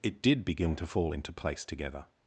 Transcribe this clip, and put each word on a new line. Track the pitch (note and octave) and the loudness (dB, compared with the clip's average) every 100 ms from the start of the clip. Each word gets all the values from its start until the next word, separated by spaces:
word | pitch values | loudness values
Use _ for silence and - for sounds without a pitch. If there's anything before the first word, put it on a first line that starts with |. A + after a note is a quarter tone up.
It | A2 - | -2 2
did | B2 C#3 | 4 4
begin | F#2 D#2+ E2+ D#2 | 2 2 2 2
to | E2 | 0
fall | F#2 E2 | 0 0
into | D2+ - | -2 -6
place | D#2+ E2+ C#2+ - | -4 -4 -4 -8
together. | C#2 D2 C#2+ - _ | -8 -8 -8 -14 _